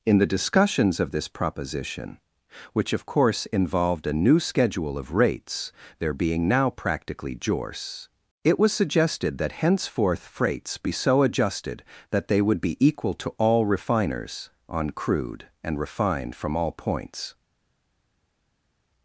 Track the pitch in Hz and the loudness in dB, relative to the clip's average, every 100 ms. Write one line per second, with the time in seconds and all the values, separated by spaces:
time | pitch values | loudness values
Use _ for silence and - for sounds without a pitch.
0 | - 104 95 95 - 190 202 - 101 85 | 6 6 6 2 2 2 4 2 2 2
1 | 80 76 - - 82 78 67 71 64 - | -2 -2 -6 -4 -4 -4 -8 -6 -8 -10
2 | 50 50 _ _ _ - - 113 - 107 | -12 -14 _ _ _ -20 -4 -4 -2 -4
3 | - 151 123 101 - 101 90 90 87 85 | -2 2 2 2 -2 0 2 2 2 0
4 | 76 76 98 160 - - 117 95 76 69 | -2 2 4 4 2 0 0 0 -4 -6
5 | 67 87 117 62 - - - _ - _ | -2 2 2 2 -8 -10 -10 _ -20 _
6 | 80 69 82 82 85 127 135 - 98 78 | -4 0 0 2 2 2 0 -2 -4 -4
7 | - - 69 62 - 82 55 - - - | -6 -8 -8 -6 -2 -2 -4 -10 -12 -14
8 | - _ _ _ 156 170 214 - 170 165 | -18 _ _ _ 0 4 2 2 2 2
9 | 160 - 82 67 76 - 160 190 - - | 2 0 -4 -2 -4 0 2 2 0 0
10 | 98 85 - - 120 67 - - - - | 0 0 -6 -2 -2 -2 -8 -6 -6 -2
11 | 139 135 135 - 104 - - 57 - - | 2 4 4 2 0 -2 -8 -10 -14 -20
12 | - 101 - 104 104 95 90 - 143 - | -4 -4 2 2 4 2 0 4 2 4
13 | 104 82 - - 110 117 104 95 - 113 | -6 -4 -8 0 2 4 2 0 0 0
14 | 90 62 55 - - _ - 80 78 - | 0 -2 -8 -14 -16 _ -8 -4 -4 -4
15 | - 85 60 55 - _ 85 73 73 - | -2 0 -2 -10 -18 _ -6 -4 -6 -2
16 | 104 73 60 - 78 80 80 - - 76 | -2 0 -4 -6 -4 -2 -4 -4 -4 -4
17 | - - - - _ _ _ _ _ _ | -6 -12 -14 -16 _ _ _ _ _ _
18 | _ _ _ _ _ _ _ _ _ _ | _ _ _ _ _ _ _ _ _ _